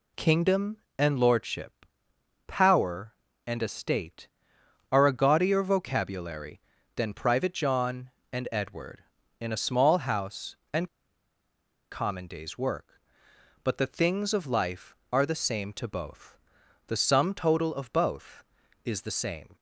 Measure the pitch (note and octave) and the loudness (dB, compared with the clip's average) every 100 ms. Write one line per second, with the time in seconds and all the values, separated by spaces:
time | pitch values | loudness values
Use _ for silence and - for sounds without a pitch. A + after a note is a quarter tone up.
0 | _ - - D#3+ F3 F#3+ G3+ G#3+ _ - | _ -2 2 4 4 2 -2 -8 _ 0
1 | D3 C#3 B2 A#2 - - - _ - _ | 2 4 4 4 0 -8 -10 _ -20 _
2 | _ _ _ _ - - F#3+ E3+ F#2 F2 | _ _ _ _ -12 4 6 6 2 -4
3 | A2 _ _ _ - A#2+ A2 - - B2+ | -10 _ _ _ -6 -4 -4 -6 -2 -2
4 | E2 - - _ _ _ _ _ _ C3+ | -4 -16 -20 _ _ _ _ _ _ 4
5 | C#3+ B2+ C3+ D#3 F#3 G3 F#3+ G3 - A#2+ | 4 4 4 4 2 0 2 -2 0 -2
6 | F#2 F#2 F2 D#2 D2+ G#2 _ _ _ - | -2 -6 -6 -8 -10 -14 _ _ _ -4
7 | A2+ - B2 B2 F3+ - C#3+ C3 B2 B2+ | -4 0 2 2 0 -2 -2 0 -2 -6
8 | B2+ _ _ B2 - A2 G2 E2 C#2 - | -14 _ _ -8 -4 -4 -4 -8 -12 -16
9 | _ _ _ _ A2+ A2 - B2 C#3 F3 | _ _ _ _ -6 -4 -2 2 4 4
10 | B2 G#2+ G2 - - - _ D#3 F3+ _ | 0 -4 -4 -10 -14 -16 _ -6 -6 _
11 | _ _ _ _ _ _ _ _ _ - | _ _ _ _ _ _ _ _ _ -4
12 | A2 F#2+ F2+ D#2+ D#2+ - B2+ F2 _ _ | -4 -4 -10 -10 -10 -4 -4 -4 _ _
13 | _ _ _ _ _ _ - - C3+ - | _ _ _ _ _ _ -4 0 -4 2
14 | E3+ G3 G#3 G#3 C#3+ A#2 F2+ F#2 - _ | 0 0 -2 -2 0 0 0 -4 -14 _
15 | _ B2+ C#3+ D#3+ - A2 G2+ - A2+ F#2+ | _ 0 0 0 -2 -2 -4 -6 -6 -6
16 | D2+ - - _ _ _ _ _ _ A2+ | -8 -12 -20 _ _ _ _ _ _ -2
17 | - C3+ E3+ G3 E3 D#3+ E3 C#3+ C3 D#3+ | 2 4 2 0 2 2 0 -4 -2 0
18 | D3+ C#2+ - - _ _ _ _ B2 G#2 | 0 -2 -14 -20 _ _ _ _ -6 -6
19 | G#2+ - G#2 D#2+ - F#2 | -6 -6 -6 -8 -14 -20